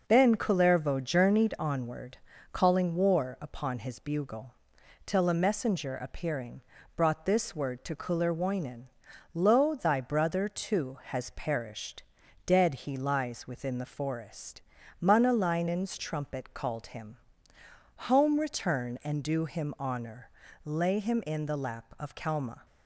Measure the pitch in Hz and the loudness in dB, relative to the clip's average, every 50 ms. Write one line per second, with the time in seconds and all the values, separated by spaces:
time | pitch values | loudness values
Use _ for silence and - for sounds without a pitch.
0 | _ _ 214 254 269 240 226 - - - 196 180 180 180 180 170 147 147 135 135 | _ _ 6 6 8 6 4 2 2 0 4 4 6 6 6 4 2 0 0 -2
1 | 131 - - 175 185 196 208 214 226 214 - - 160 151 139 131 123 117 123 123 | -2 2 4 4 6 6 6 4 4 2 0 -2 -2 -2 -2 -2 -4 -6 -8 -10
2 | 120 127 - - - - - - - - - - 190 180 180 185 180 175 165 175 | -12 -14 -16 -20 -20 -20 -20 -20 -20 -14 -2 2 4 4 4 4 2 2 2 2
3 | 190 196 190 156 127 127 123 - - - - - 151 135 127 117 101 131 123 - | 4 4 4 4 2 0 -6 -10 -12 -12 -8 -6 -4 -4 -4 -4 -6 -8 -10 -8
4 | _ 147 147 147 143 135 113 110 131 123 _ _ _ _ _ _ - - - _ | _ -4 -4 -4 -4 -6 -10 -12 -12 -14 _ _ _ _ _ _ -20 -20 -20 _
5 | - - - 190 180 175 170 170 175 196 214 - - 226 190 - - 135 131 - | -6 0 2 2 4 4 4 4 2 2 2 0 0 0 0 0 -2 -6 -6 -6
6 | 127 - - - - 165 151 135 123 120 123 131 _ _ - - - - _ - | -8 -8 -8 -6 -4 -4 -4 -4 -6 -8 -12 -16 _ _ -20 -20 -20 -16 _ 2
7 | 165 156 156 - - - 202 226 - - - 160 143 131 127 123 _ - 160 - | 2 2 2 0 0 0 0 0 0 -4 -4 -4 -4 -4 -4 -6 _ -8 -8 -6
8 | - - 175 165 170 170 170 160 180 190 202 196 160 123 123 117 127 - _ _ | -2 -2 0 0 2 0 0 0 -2 -2 -2 -2 -4 -6 -8 -12 -16 -20 _ _
9 | _ - - - - _ - 165 180 202 226 254 285 311 311 247 - 165 147 135 | _ -20 -20 -20 -20 _ -4 2 4 6 6 6 4 2 0 0 2 2 2 2
10 | 127 - 143 151 156 165 165 185 196 208 _ - - - 220 180 135 127 135 - | 0 0 0 2 2 2 0 -2 -2 -2 _ -10 -4 -2 0 0 0 -2 -8 -14
11 | - - - 127 123 - - - - 156 147 123 117 110 104 - - - - - | -12 -6 -4 -4 -4 -6 -10 -8 -4 -2 -2 -2 -4 -6 -12 -12 -12 -12 -14 -18
12 | - _ _ _ _ - - - _ - 180 185 185 165 135 - - 147 139 131 | -20 _ _ _ _ -20 -20 -16 _ 2 4 4 4 4 0 -4 -8 -6 -6 -4
13 | 131 139 143 135 127 123 117 - - - 123 - - 135 127 123 123 - - - | -2 -2 -2 -2 -2 -4 -8 -10 -12 -12 -12 -6 -6 -4 -4 -4 -6 -8 -6 -6
14 | 143 139 127 120 110 98 - - - - - - - _ _ - - - - - | -6 -4 -4 -6 -10 -14 -16 -16 -16 -16 -18 -20 -20 _ _ -20 -20 -20 -12 0
15 | 170 185 208 226 240 254 247 226 190 175 170 170 175 170 170 180 190 - - - | 4 4 6 6 6 4 2 2 2 0 0 0 0 -2 -2 -2 -4 -6 -6 -10
16 | - - - 147 143 - - 131 123 - _ - - 127 113 113 - - - 117 | -8 -6 -4 -4 -4 -4 -8 -10 -10 -10 _ -6 -4 -4 -4 -6 -10 -12 -12 -12
17 | 110 107 117 _ _ _ _ _ _ _ _ - - - - - _ _ _ - | -12 -12 -18 _ _ _ _ _ _ _ _ -20 -20 -20 -20 -20 _ _ _ -14
18 | - - 247 277 294 302 294 294 311 294 - - - 190 151 127 123 120 120 - | -2 4 4 6 6 4 2 0 0 -2 -4 -4 -2 0 0 0 -2 -6 -8 -8
19 | - 151 147 147 127 151 160 160 165 156 - 170 147 147 - - 139 131 123 123 | -4 -4 -4 -2 -2 0 0 0 -2 -2 -4 -4 -4 -6 -6 -6 -4 -4 -4 -4
20 | 117 113 110 123 117 - - - - - - - - 151 151 160 170 180 196 214 | -6 -10 -12 -16 -20 -20 -20 -20 -20 -20 -20 -14 -8 -6 -2 0 0 0 0 0
21 | 196 214 233 233 - 151 156 156 151 147 151 143 135 123 113 117 - _ - - | 0 0 -2 -2 -2 -2 -4 -4 -2 -4 -4 -4 -4 -6 -6 -8 -12 _ -12 -12
22 | 151 139 - - - 160 156 147 135 117 - - - _ _ _ _ | -12 -12 -10 -8 -4 -4 -2 -2 -4 -6 -10 -14 -20 _ _ _ _